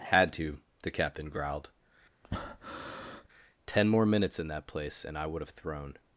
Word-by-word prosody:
"Had 95 -4 +8
to," 75 -2 -4 0.2
the - - -2
captain 75 0 -1
growled. 70 0 -4 2.0
"Ten 105 0 +6
more 110 0 +7
minutes 105 -3 +4
in 80 -2 -3
that 75 -1 -6
place 75 -1 -3
and 75 - -8
I 75 0 -2
would 80 +1 -4
have - - -7
thrown. 70 -3 -8
80 Hz, 155 wpm, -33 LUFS, 75-95 Hz, 2.0 s, Had